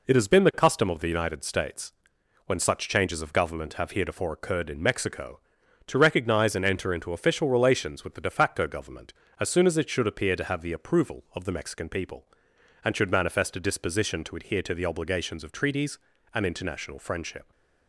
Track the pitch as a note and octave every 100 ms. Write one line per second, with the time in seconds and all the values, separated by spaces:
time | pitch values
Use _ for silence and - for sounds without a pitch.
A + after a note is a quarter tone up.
0 | - C3 G#2 F#3+ F#3 - - - G2 E2
1 | E2+ E2 E2 D#2 - F2+ D2 - - _
2 | _ _ _ _ - F2+ - F#2 - G#2+
3 | F2+ E2 D#2+ F#2+ E2 E2 D#2 - E2+ G#2
4 | F2 - F2+ D2+ - F#2 D#2+ D2 G2 C3
5 | - - C2 - _ _ _ _ - C3+
6 | D3+ D#3 A#2 G#2+ A2 G2 F#2+ F#2+ F#2+ E2+
7 | F2+ E2+ E3 - D3 B2 B2+ B2+ D#2 C#2+
8 | - - F2 - D3+ - D#2 D2 C#2 B1+
9 | - _ _ _ G#2 F3+ F3+ D#3+ - -
10 | G#2+ - G2 F2+ - F2+ E2+ E2 - E3+
11 | C#3+ B1+ _ F2+ F#2 E2+ - - E2 G2
12 | F2 C#2 _ _ _ _ _ _ A2 -
13 | G2+ F#2+ F2 - F#2 F#2+ F#2+ - F#2 F#2
14 | G#2 E2+ D#2 E2+ - G2 - E2+ F2 E2
15 | E2 F#2 - E2 D#2 - C#3+ C#3 D3 -
16 | _ _ _ A2+ F#2+ E2 F2+ C#2 - C#2+
17 | - F2 D#2+ - - _ _ _